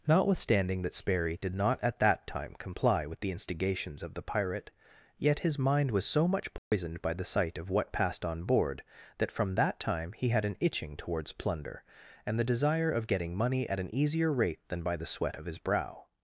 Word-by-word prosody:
Notwithstanding 155 - +4
that 90 - -3
Sperry 85 -4 0
did 95 -1 -4
not 100 +2 +2
at - - 0
that - - +4
time - - -7
comply 75 - +1
with 80 +2 -9
the 100 - -2
instigations 90 -3 -3
of - - -8
the - - -7
pirate, 100 -3 -2 0.5
yet 145 0 +3
his 160 -4 0
mind 140 +1 +3
was 100 -4 +2
so 155 +2 +5
much 195 +2 -1
poisoned 85 -5 -3
by 80 - 0
the 90 +2 -5
sight 90 -4 +2
of 80 +3 -8
what 100 +3 0
passed - - 0
on 85 0 -3
board, - - +2 0.4
that - - 0
from 95 - -1
that - - +3
time 85 +3 -3
he 125 +1 0
had 110 -3 +3
an 100 - -3
itching 80 - -1
towards 80 -2 -4
plunder 75 -3 -5 0.4
and 110 +2 -1
the - - +3
desire 150 +7 +2
of 115 -7 -1
getting 85 -4 -1
money 125 +4 +1
at 95 -1 -1
an 95 +3 -6
easier 155 +4 +2
rate 115 - 0
than 85 -1 -4
by 85 +1 -1
the 80 0 -7
sweat - - 0
of - - -12
his - - -6
brow. - - -2
95 Hz, 210 wpm, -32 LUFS, 85-130 Hz, 0.5 s, so